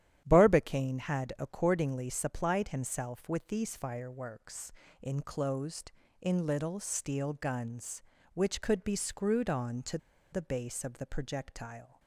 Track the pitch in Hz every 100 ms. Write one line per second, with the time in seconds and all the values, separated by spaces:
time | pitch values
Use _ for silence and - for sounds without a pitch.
0 | _ _ - 160 208 175 - 139 135 131
1 | - 139 127 - 139 - 170 180 147 131
2 | 127 - 151 - 170 190 202 139 127 -
3 | 123 123 - 165 - 214 226 - 135 120
4 | 127 127 123 107 - - - - - -
5 | 135 139 - - 139 135 147 - - -
6 | - _ 180 180 156 147 160 196 - -
7 | - 139 143 147 147 127 117 120 - -
8 | - _ - - 196 - - 214 208 202
9 | - - 202 226 226 135 120 120 - 160
10 | _ _ _ 185 160 127 120 - 131 120
11 | 135 - 139 139 - - 117 117 123 -